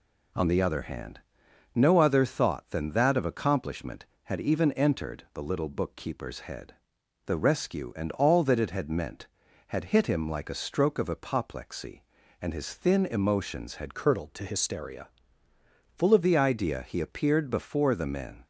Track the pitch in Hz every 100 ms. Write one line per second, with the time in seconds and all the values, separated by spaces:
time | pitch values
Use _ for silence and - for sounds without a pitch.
0 | _ _ _ - 87 87 92 76 - 64
1 | 55 - _ _ _ _ _ 117 143 185
2 | 151 135 131 - 117 71 _ 87 76 90
3 | 127 131 82 - 143 143 - 69 65 53
4 | - _ - 98 113 156 156 131 147 135
5 | 64 58 - 76 73 80 78 73 87 -
6 | - 73 65 - - 62 - _ _ _
7 | _ _ - 85 113 156 - 78 60 -
8 | 80 - 147 175 135 117 101 92 76 82
9 | 71 52 - _ _ _ _ 95 85 214
10 | - 85 78 76 76 80 - - 143 -
11 | 85 82 - 131 - 64 - - 58 50
12 | _ _ _ _ 87 80 - - 175 196
13 | 190 110 98 101 - 65 58 - 71 -
14 | 151 107 73 - 98 98 - 90 69 65
15 | 69 _ _ _ _ _ _ _ _ -
16 | 185 214 170 160 135 117 90 65 64 87
17 | 78 - 147 156 139 120 - 147 143 101
18 | 73 69 58 53